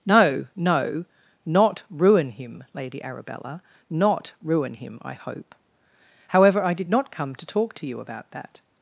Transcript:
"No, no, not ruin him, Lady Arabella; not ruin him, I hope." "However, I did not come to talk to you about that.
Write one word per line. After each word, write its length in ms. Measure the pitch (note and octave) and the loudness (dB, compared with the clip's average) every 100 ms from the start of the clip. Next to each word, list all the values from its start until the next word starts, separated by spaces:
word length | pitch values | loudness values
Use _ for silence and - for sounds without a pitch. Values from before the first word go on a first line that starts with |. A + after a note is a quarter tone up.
"No, 440 | - A3 F3 C3+ C3+ | 6 6 6 2 -8
no, 500 | - F3 D#3 - D#3 F3 _ _ _ | -4 0 0 -2 -6 -10 _ _ _
not 380 | - F3 G#3+ - _ | 0 4 2 0 _
ruin 440 | D3+ F#3 G#3 C3+ | 2 4 4 2
him, 320 | G#2+ B2 A#2 C3 | -10 -14 -16 -16
Lady 300 | D#3 C3 C3+ | -12 -12 -10
Arabella; 580 | C3 B2 - A#2+ B2+ D#3+ _ _ _ | -12 -12 -12 -14 -12 -14 _ _ _
not 460 | D#3+ G#3 F#3 - _ | 0 0 0 -6 _
ruin 320 | D3+ D#3+ B2+ | -2 -2 -2
him, 240 | A#2 B2 A2 | -8 -16 -14
I 100 | C3 | -14
hope." 400 | C3 - - - - _ _ _ _ _ _ _ | -12 -12 -12 -16 -20 _ _ _ _ _ _ _
"However, 340 | F#3+ G3 G3 | 6 6 6
I 100 | F#3 | -2
did 160 | F3 F3 | -2 0
not 220 | A3+ C4+ | -2 -2
come 240 | - C#3 | -8 -8
to 120 | C3 - | -8 -6
talk 260 | G#3 A3+ | -4 -4
to 140 | - D3 | -6 -10
you 120 | A#2 | -10
about 300 | A#2 A2 - | -10 -14 -14
that. 320 | - - - _ _ | -16 -16 -20 _ _